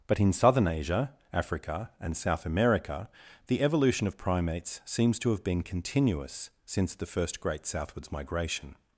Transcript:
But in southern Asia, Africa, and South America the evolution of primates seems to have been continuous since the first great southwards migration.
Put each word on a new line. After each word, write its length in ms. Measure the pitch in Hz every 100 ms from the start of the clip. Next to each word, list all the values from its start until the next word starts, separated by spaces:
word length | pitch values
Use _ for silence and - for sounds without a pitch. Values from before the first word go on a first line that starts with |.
| -
But 120 | 104
in 140 | 98
southern 340 | 87 120 127 90
Asia, 460 | 80 76 92 139 - _
Africa, 580 | 90 - 80 - 80 113 _
and 160 | 87 80
South 300 | 95 87 -
America 640 | 82 120 104 - 73 107 - - - -
the 160 | 127
evolution 460 | 143 156 135 117 101
of 100 | -
primates 640 | 95 90 85 85 - -
seems 340 | - - 117 110
to 120 | 123
have 120 | 101
been 200 | - 87
continuous 880 | 87 92 - 139 135 80 69 - - _
since 300 | - - 92
the 120 | - 90
first 340 | - 85 -
great 240 | 90 76
southwards 460 | - 80 76 - -
migration. 640 | 73 71 85 82 - 71 - _